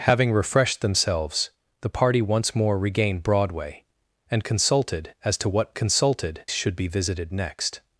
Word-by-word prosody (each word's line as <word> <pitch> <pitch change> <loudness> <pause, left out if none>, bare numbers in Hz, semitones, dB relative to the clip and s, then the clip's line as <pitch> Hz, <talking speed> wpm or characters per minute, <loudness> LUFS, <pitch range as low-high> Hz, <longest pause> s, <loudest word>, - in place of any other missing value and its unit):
Having 125 -2 +4
refreshed 120 +5 +2
themselves, 80 -7 +1 0.3
the - - -4
party 125 -2 +2
once 110 +1 0
more 105 -3 +1
regained 100 -1 0
Broadway, 85 -7 -1 0.5
and 115 -3 0
consulted 110 - +1
as - - +1
to - - -2
what 105 +3 -1
consulted 110 - +1
should - - -1
be 90 0 -4
visited 90 -2 -3
next. 95 -3 -4
100 Hz, 145 wpm, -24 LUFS, 90-115 Hz, 0.5 s, Having